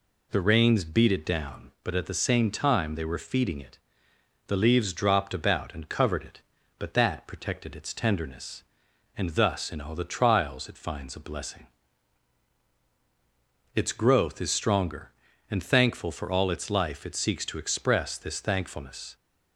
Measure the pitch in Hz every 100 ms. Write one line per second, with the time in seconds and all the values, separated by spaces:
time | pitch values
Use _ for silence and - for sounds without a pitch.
0 | _ _ _ 104 90 113 117 110 80 95
1 | 117 92 - 82 73 - - _ - 90
2 | 87 92 - 120 110 - 143 113 78 80
3 | 80 82 - 131 117 73 67 - _ _
4 | _ _ _ _ - 95 113 123 104 85
5 | 101 98 - 87 98 85 - 82 78 -
6 | 127 85 78 - _ _ _ _ 85 123
7 | 117 78 - - - 92 76 78 - -
8 | 113 92 76 65 - - _ _ _ _
9 | _ - 90 80 104 - - 78 73 80
10 | 85 - 120 107 73 65 - - - 73
11 | 67 76 73 73 71 - - _ _ _
12 | _ _ _ _ _ _ _ _ _ _
13 | _ _ _ _ _ _ _ - 95 -
14 | 113 131 82 - 87 - 117 101 85 71
15 | - _ _ _ _ 98 - 131 127 -
16 | 87 - 85 92 95 85 - 101 82 73
17 | - - - 90 - 80 - - - 107
18 | 78 - 82 - - 95 90 - 67 -
19 | - - _ _ _